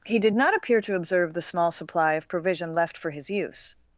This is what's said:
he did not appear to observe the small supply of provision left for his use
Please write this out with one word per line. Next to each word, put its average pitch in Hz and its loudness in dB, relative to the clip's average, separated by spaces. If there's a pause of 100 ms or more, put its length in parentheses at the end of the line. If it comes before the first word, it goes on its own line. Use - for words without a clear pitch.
he 233 2
did 208 4
not 277 4
appear 233 2
to 202 -4
observe 175 0
the 170 -4
small 170 0
supply 160 0
of 156 -4
provision 170 -2
left 170 0
for 165 -6
his 143 -10
use - -6 (220)